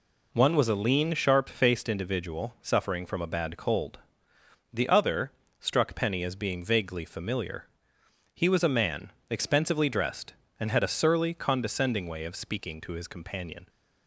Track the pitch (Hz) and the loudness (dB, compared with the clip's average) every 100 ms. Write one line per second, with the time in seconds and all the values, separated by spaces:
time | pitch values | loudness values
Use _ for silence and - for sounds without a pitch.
0 | _ _ _ 117 135 165 113 101 110 139 | _ _ _ 4 6 6 4 2 2 2
1 | 160 160 - 135 127 - 123 120 - 101 | 0 0 4 4 2 2 4 4 0 -2
2 | 92 95 87 80 117 - - 110 - 87 | 0 -2 -2 -6 -6 -8 2 2 2 -4
3 | 90 92 82 85 82 80 - 107 73 - | -4 -4 -2 -4 -4 -4 0 0 -2 -10
4 | _ _ _ _ _ _ _ 113 123 196 | _ _ _ _ _ _ _ -2 4 4
5 | 131 82 127 _ _ _ - 127 113 - | 4 -2 -4 _ _ _ 0 2 0 0
6 | 117 92 90 95 101 90 87 113 95 90 | -2 0 -4 -4 -4 -4 0 0 0 -8
7 | 80 - 90 127 95 98 - _ _ _ | -8 -8 -4 -4 -4 -8 -12 _ _ _
8 | _ _ _ - 175 180 160 127 95 73 | _ _ _ -2 2 4 4 2 2 -2
9 | - _ _ 113 - 147 160 151 147 110 | -10 _ _ -4 2 2 2 0 0 2
10 | 78 - - - _ _ 107 117 95 - | -2 -4 -16 -20 _ _ 0 2 0 2
11 | 160 165 165 170 - 131 120 - 131 110 | 2 2 0 -2 -2 0 -2 -2 0 0
12 | 85 80 80 - - 104 - 78 - 85 | -4 -6 -6 -8 -8 -6 -6 -10 -8 -8
13 | 85 87 85 95 85 - - _ _ _ | -8 -12 -8 -8 -8 -12 -18 _ _ _